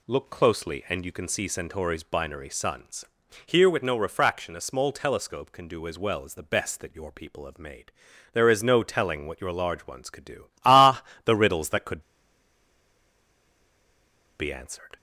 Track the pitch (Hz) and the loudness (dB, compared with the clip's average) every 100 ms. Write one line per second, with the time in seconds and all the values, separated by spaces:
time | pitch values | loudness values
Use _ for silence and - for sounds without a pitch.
0 | - 117 - - 131 104 - 71 - 90 | -2 -4 -4 4 4 4 -4 -10 -6 -6
1 | 90 - 90 - 95 - 85 98 90 82 | -6 -10 -8 -6 -4 -6 -6 -4 -4 -4
2 | - 85 80 69 69 - 98 65 - - | -4 -4 -4 -8 -10 -6 -6 -8 -14 -18
3 | - _ _ - - 170 185 156 127 120 | -18 _ _ -20 -2 4 4 4 -2 -2
4 | 98 - 131 - - 85 - 131 139 - | -2 2 0 0 -14 -12 -6 -2 -2 -2
5 | 143 113 - 78 73 - 85 82 82 82 | -4 -4 -6 -12 -12 -16 -14 -10 -10 -6
6 | 101 78 67 - 71 104 - - - 82 | -6 -6 -8 -18 -4 -4 -2 -12 -14 -14
7 | 76 - 80 - 69 65 76 69 - _ | -16 -14 -16 -14 -16 -14 -16 -16 -20 _
8 | _ - _ 117 117 107 117 123 107 - | _ -20 _ 4 4 4 4 2 2 -2
9 | 95 76 73 82 92 87 90 82 - 64 | -2 -4 -8 -8 -8 -4 -4 -4 -10 -16
10 | - - - 60 - _ 127 135 135 123 | -18 -18 -18 -20 -20 _ 8 10 10 6
11 | - - - 110 107 87 78 104 - 87 | -10 -4 0 4 4 2 -2 -4 -6 -12
12 | _ _ _ _ _ _ _ _ _ _ | _ _ _ _ _ _ _ _ _ _
13 | _ _ _ _ _ _ _ _ _ _ | _ _ _ _ _ _ _ _ _ _
14 | _ _ _ - 73 67 64 - - - | _ _ _ -8 -8 -8 -14 -18 -20 -20